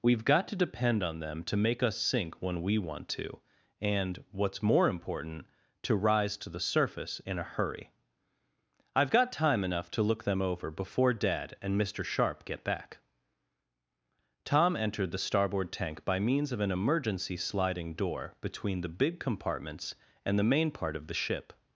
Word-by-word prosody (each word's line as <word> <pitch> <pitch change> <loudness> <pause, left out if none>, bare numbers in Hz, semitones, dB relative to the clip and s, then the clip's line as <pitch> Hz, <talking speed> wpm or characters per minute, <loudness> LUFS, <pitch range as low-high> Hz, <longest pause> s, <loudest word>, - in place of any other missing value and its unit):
We've 120 -2 +4
got 150 +6 +6
to - - -5
depend 120 - +1
on 80 -2 -2
them 80 +1 -6
to 105 - -1
make 115 +4 +2
us 115 -5 +2
sink 100 -11 0
when 90 -2 -2
we 105 +4 +2
want 80 -7 -6
to, - - -5 0.4
and, 100 -3 -1
what's 100 0 -2
more 105 - +6
important, 80 -2 -6 0.4
to - - +3
rise 105 0 +3
to - - -9
the - - -8
surface - - 0
in - - -5
a - - -2
hurry. - - -4 1.0
I've 135 +1 +4
got 250 +2 +6
time 150 - +3
enough 90 -2 -2
to 110 - +1
look 110 +1 +1
them 95 -2 +1
over 90 -3 -2
before 110 +10 +2
dad 115 - -1
and 100 0 0
Mister 105 -1 -1
Sharp - - 0
get - - -7
back." - - -4 1.5
Tom 170 +5 +5
entered 105 -4 -1
the 95 - -3
starboard 100 -2 +1
tank 80 -1 -5
by 95 -1 +1
means 135 +7 +2
of 125 - -2
an 100 -2 +1
emergency 95 - 0
sliding 90 -3 -1
door - - -3
between 95 -3 -3
the 90 - -4
big 140 - 0
compartments 115 -7 -4 0.3
and 100 +1 +2
the 105 +2 +4
main 155 +3 +4
part 80 - -4
of 75 -1 -7
the - - -7
ship. - - -2
100 Hz, 175 wpm, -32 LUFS, 90-120 Hz, 1.5 s, got